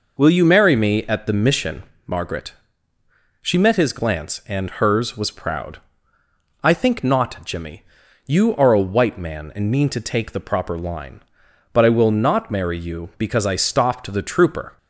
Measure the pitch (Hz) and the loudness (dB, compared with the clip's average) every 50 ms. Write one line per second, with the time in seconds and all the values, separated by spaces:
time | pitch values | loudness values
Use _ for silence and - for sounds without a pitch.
0 | _ _ _ - 139 156 175 180 175 165 175 202 214 185 143 110 107 104 104 107 | _ _ _ 4 4 4 6 6 4 6 6 6 6 4 4 4 2 2 2 0
1 | - - 110 - - - 101 101 107 131 139 - - 78 78 - - _ _ _ | 0 -2 -4 -4 -2 -2 -2 2 2 0 0 0 -6 -8 -10 -10 -16 _ _ _
2 | _ - 92 90 87 82 82 76 - - _ _ _ _ _ _ _ _ _ _ | _ -6 -6 -6 -4 -6 -8 -10 -10 -14 _ _ _ _ _ _ _ _ _ _
3 | _ _ _ _ _ _ _ _ _ - - 175 190 226 220 208 160 131 - - | _ _ _ _ _ _ _ _ _ -2 0 4 4 4 4 2 0 0 -2 -4
4 | 113 117 95 73 76 - - - _ - 101 95 95 90 - - 113 104 104 110 | -2 -2 -2 -2 -6 -10 -12 -14 _ -8 -6 -6 -6 -6 -4 0 0 2 2 2
5 | 120 - - 107 107 - - - - 85 78 71 53 - - - _ _ _ _ | -2 -4 -6 -6 -8 -8 -8 -8 -8 -8 -6 -6 -10 -12 -14 -18 _ _ _ _
6 | _ _ _ _ _ _ _ _ _ _ _ _ - 156 170 - - 254 233 - | _ _ _ _ _ _ _ _ _ _ _ _ 0 0 0 2 0 -2 -2 0
7 | - 127 135 131 123 117 - - 85 - - 85 82 78 78 - _ _ _ _ | 0 0 2 0 0 -2 -6 -14 -10 -10 -8 -8 -8 -12 -14 -16 _ _ _ _
8 | _ _ _ _ _ - 139 180 214 233 - - 139 127 113 101 98 92 95 117 | _ _ _ _ _ 0 0 2 2 2 2 4 4 6 6 4 2 2 2 2
9 | 127 107 - 92 87 80 78 76 76 73 - 101 104 104 120 139 147 139 - 120 | 2 2 -2 -6 -10 -10 -10 -10 -14 -12 -8 -4 -2 -2 0 0 0 0 -2 -6
10 | 107 - - 117 107 - - 98 - - 104 92 92 - 87 85 87 85 85 78 | -8 -4 -4 -4 -4 -4 -8 -10 -6 -4 -4 -4 -2 -4 -6 -6 -6 -8 -8 -8
11 | 71 65 - - _ _ _ _ _ _ _ _ _ _ _ 117 113 117 117 117 | -10 -14 -18 -20 _ _ _ _ _ _ _ _ _ _ _ 4 4 4 6 4
12 | 117 110 107 107 113 139 185 226 226 - 110 98 92 87 87 85 85 85 82 82 | 4 4 2 2 2 0 0 0 -4 -4 -4 -4 -2 -4 -4 -6 -6 -8 -8 -10
13 | 85 87 _ _ 110 101 - 117 98 101 95 90 - - - 139 123 123 123 - | -10 -14 _ _ -6 -2 -2 0 0 0 -2 -2 -4 -2 0 0 0 0 -2 -6
14 | - - 98 101 92 - - - 180 147 - - - - - _ _ | -10 -6 -6 -6 -6 -2 2 2 2 2 2 -6 -12 -12 -18 _ _